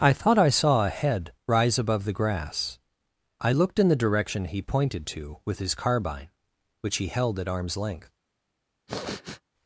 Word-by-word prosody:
I 140 -1 +8
thought 220 - +4
I 180 -6 +7
saw 140 -3 +5
a 100 - +1
head 115 - -2 0.2
rise 115 -1 +4
above 110 -4 0
the 105 - -2
grass...." 90 - -3 0.6
I 115 - +2
looked 180 - +2
in 190 -4 +6
the 155 - +6
direction 105 -5 0
he 100 +1 -6
pointed 130 - -2
to 75 -1 -9
with 105 -3 -4
his 95 -4 -1
carbine, 80 - -2 0.5
which - - -1
he 95 - -3
held 115 0 -1
at 95 - -5
arm's 90 -1 -3
length. 100 -4 -7
105 Hz, 170 wpm, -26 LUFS, 90-125 Hz, 0.6 s, I